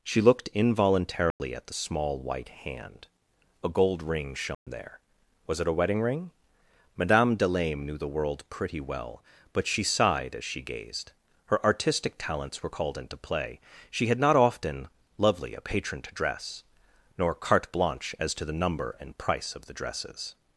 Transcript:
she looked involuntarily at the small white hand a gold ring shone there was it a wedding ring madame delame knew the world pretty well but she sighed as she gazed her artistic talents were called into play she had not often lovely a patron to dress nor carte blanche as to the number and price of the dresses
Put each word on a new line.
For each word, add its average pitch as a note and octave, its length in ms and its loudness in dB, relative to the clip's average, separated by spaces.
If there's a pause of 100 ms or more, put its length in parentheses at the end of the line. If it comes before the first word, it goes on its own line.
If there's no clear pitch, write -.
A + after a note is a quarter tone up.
she - 180 2
looked - 280 8
involuntarily F#2+ 1040 0
at B1 120 -14
the - 80 -14
small D2 440 -4
white B1+ 300 -8
hand A1 600 -14 (540)
a - 60 -2
gold F#2 340 4
ring D#2 320 -4
shone - 360 -8
there - 280 -14 (480)
was D#2+ 140 -2
it E2+ 80 2
a E2 60 0
wedding F2+ 260 2
ring C#3+ 300 -2 (640)
madame A2 400 6
delame F2 480 2
knew D2 140 -6
the D2 100 -4
world D2 400 -2
pretty F2 320 -6
well B1+ 420 -8 (300)
but F#2+ 140 2
she - 160 0
sighed D#2+ 520 2
as A1+ 100 -10
she - 180 -8
gazed A#1 500 -10 (340)
her - 160 2
artistic - 560 2
talents C#2+ 440 -6
were E2 80 -6
called D2 280 -4
into C2 200 -10
play C2 440 -6 (300)
she - 160 -2
had A#2+ 140 0
not D3 160 4
often D#2+ 520 2 (300)
lovely F2+ 380 2
a - 60 -12
patron E2 400 -4
to - 120 -16
dress - 480 -4 (560)
nor E2+ 160 2
carte - 380 2
blanche E2 480 0
as D#2 160 -2
to E2+ 100 -6
the D2+ 60 -6
number D#2+ 480 -2
and - 180 -14
price - 380 -2
of - 100 -14
the - 80 -16
dresses - 640 -10 (200)